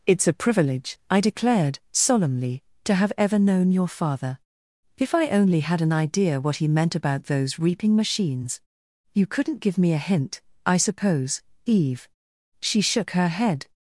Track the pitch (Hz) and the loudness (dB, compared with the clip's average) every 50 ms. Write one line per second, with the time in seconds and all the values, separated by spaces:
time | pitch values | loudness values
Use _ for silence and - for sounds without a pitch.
0 | _ - 185 180 - 180 156 _ - 240 220 190 156 139 131 131 - - - _ | _ 2 2 4 2 0 0 _ -2 0 2 2 2 0 -2 -4 -6 -10 -16 _
1 | _ _ 185 202 196 220 - - 220 247 240 202 156 139 139 - _ _ - - | _ _ 0 2 2 0 -2 0 0 2 2 2 0 0 -2 -6 _ _ -2 -2
2 | - - 254 226 180 139 127 123 123 123 123 135 _ _ _ _ _ - 202 180 | 0 2 2 2 2 0 0 -2 -4 -4 -6 -8 _ _ _ _ _ 0 2 2
3 | 208 202 - - 208 202 214 208 202 196 190 185 180 185 185 185 180 170 - - | 2 0 0 0 0 2 2 2 4 4 4 4 2 2 2 2 0 -2 -4 -4
4 | 175 151 139 135 - 131 131 - _ _ _ _ _ _ _ _ _ _ _ - | -4 -4 -2 -4 -6 -8 -8 -10 _ _ _ _ _ _ _ _ _ _ _ -6
5 | 262 - - 330 320 - 202 202 202 190 175 156 147 156 175 165 165 160 160 156 | -4 -2 0 -2 0 2 2 2 4 4 2 2 0 0 0 0 0 0 0 0
6 | 156 151 - 196 202 175 143 135 135 151 143 - 160 151 151 156 160 170 - 160 | -2 -2 0 0 0 0 0 0 -2 -4 -2 -2 0 0 2 2 0 0 -2 -2
7 | - 147 139 139 - - 147 139 135 135 - - 160 170 175 - - 214 214 214 | -2 -2 -4 -4 -4 -2 -2 -2 -2 -2 -4 -2 -2 -2 -2 0 0 0 2 2
8 | 214 - - - 202 151 131 127 123 123 - - _ _ _ _ _ _ _ _ | 0 -2 -2 -2 -2 -2 -2 -4 -6 -8 -10 -12 _ _ _ _ _ _ _ _
9 | _ _ _ 202 190 - - 269 277 - 311 220 - 208 175 190 180 170 160 147 | _ _ _ 0 0 0 0 -4 -4 -4 -6 -2 -2 -2 0 2 2 2 0 0
10 | 147 170 196 156 131 - - - _ - - _ _ 185 180 180 - 220 185 - | 0 0 0 0 0 -4 -8 -16 _ -20 -20 _ _ 0 0 2 0 -2 -2 -2
11 | 202 202 170 139 131 135 - - _ _ - _ _ - 226 196 156 131 127 - | -2 0 0 0 -2 -4 -6 -8 _ _ -20 _ _ 0 2 2 2 0 -4 -6
12 | - _ _ _ _ _ _ _ _ _ _ _ - - - 214 185 - - 233 | -10 _ _ _ _ _ _ _ _ _ _ _ -8 -2 0 0 0 0 -2 -2
13 | 185 - - 180 180 175 165 180 240 226 160 135 - _ _ _ _ | -4 -2 0 0 0 0 0 0 0 0 -2 -2 -6 _ _ _ _